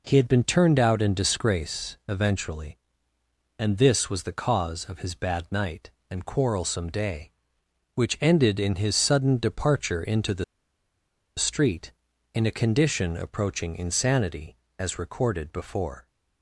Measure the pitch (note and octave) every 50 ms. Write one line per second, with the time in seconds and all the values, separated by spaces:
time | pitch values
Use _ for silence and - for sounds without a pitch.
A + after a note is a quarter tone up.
0 | _ - C#3 C#3 B2+ - C3+ B2 A#2 - - F3 F3+ E3+ D#3 C3 A#2+ A2+ A2+ G#2
1 | G#2+ G#2 F#2+ F#2 F#2+ - - - - A#2 G2 E2+ D2 - - - - - - _
2 | _ - G#2 F#2 G#2 G#2 G2 - - - E2 D#2 D#2 D2+ - _ _ _ _ _
3 | _ _ _ _ _ _ _ _ _ _ _ - A2 G#2+ G2+ F#2+ C3 C#3 A#2 -
4 | - - G2+ F#2 - F#2 - - - - A#2 G2 F2 E2 E2 F2 - - F#2 -
5 | - F#2 E2+ - - F#2 F2 E2+ E2+ _ F#2+ G2+ G2+ F2 D#2 - - - _ _
6 | _ _ F#2+ F2+ - - - C#3+ C3+ B2 G#2+ F#2+ E2+ - - F#2 E2+ E2 - G#2
7 | G#2+ G#2 E2+ D2+ D2+ _ _ _ _ _ _ _ _ _ _ _ _ _ _ -
8 | A#2+ A2 - - - D#3 F3 E3 C3 A2 G2+ G#2 G2+ G2+ G2+ F2 G#2 G#2+ F#2+ -
9 | - - D3 C#3 C3 C3+ C3+ A#2+ - G#2+ - - - D3 D3 - - - F2+ E2
10 | E2+ - A2 A2 G#2 - G2 F2+ F#2 _ _ _ _ _ _ _ _ _ _ _
11 | _ _ _ _ _ _ _ - - - - - D3+ B2 E2+ D#2 - - _ _
12 | _ _ _ _ _ _ - A#2 A2+ A2 - - A#2+ A2+ A2 C3 D#3+ D3 - -
13 | F#2+ E2+ E2 E2 F#2 - - - G#2 G2 - - - E2+ D#2+ F#2 F2 F2 - -
14 | - B2+ C3+ C3 G#2 E2+ - D2 D#2+ D#2+ - _ _ _ _ - F#2 F2+ - -
15 | F2 - - - C3 A#2+ G2+ E2+ D#2 D#2 - F2 - - - G#2 F2+ D2 C2 -
16 | _ _ _ _ _ _ _ _